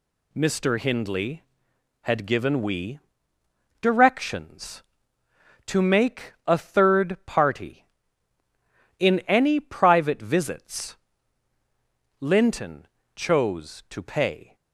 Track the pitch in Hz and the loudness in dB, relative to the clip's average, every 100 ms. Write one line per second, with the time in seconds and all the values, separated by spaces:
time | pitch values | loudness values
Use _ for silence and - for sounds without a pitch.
0 | _ _ _ - 151 - 143 117 135 120 | _ _ _ -4 -2 -2 -2 -2 -2 -2
1 | 101 95 107 160 _ _ _ _ _ _ | -4 -6 -6 -10 _ _ _ _ _ _
2 | - 113 101 120 131 143 104 90 95 143 | -4 -4 0 -2 0 -2 -2 -4 -6 -12
3 | _ _ _ _ _ _ _ _ 233 226 | _ _ _ _ _ _ _ _ 0 6
4 | 254 254 - 95 78 87 - - _ _ | 4 4 -10 -10 -10 -18 -18 -20 _ _
5 | _ _ _ _ _ _ - 190 185 190 | _ _ _ _ _ _ -2 0 4 4
6 | 240 - - _ - 165 - 208 190 190 | 2 -4 -20 _ -2 -2 0 2 4 2
7 | 180 185 - - 147 120 82 - _ _ | -2 -8 -4 0 0 -2 -14 -18 _ _
8 | _ _ _ _ _ _ _ _ _ _ | _ _ _ _ _ _ _ _ _ _
9 | 185 185 - 208 277 302 - - 180 170 | 2 2 0 0 2 -2 -6 2 4 6
10 | 151 120 107 165 131 82 _ - - - | 2 -6 -2 -2 -2 -10 _ -14 -14 -18
11 | _ _ _ _ _ _ _ _ _ _ | _ _ _ _ _ _ _ _ _ _
12 | _ _ 135 196 233 - 92 76 _ _ | _ _ 0 2 2 0 -12 -14 _ _
13 | _ - - 160 113 85 76 - _ - | _ -12 0 2 2 -4 -12 -20 _ -14
14 | - 156 117 78 90 _ _ | -8 -2 -2 -4 -20 _ _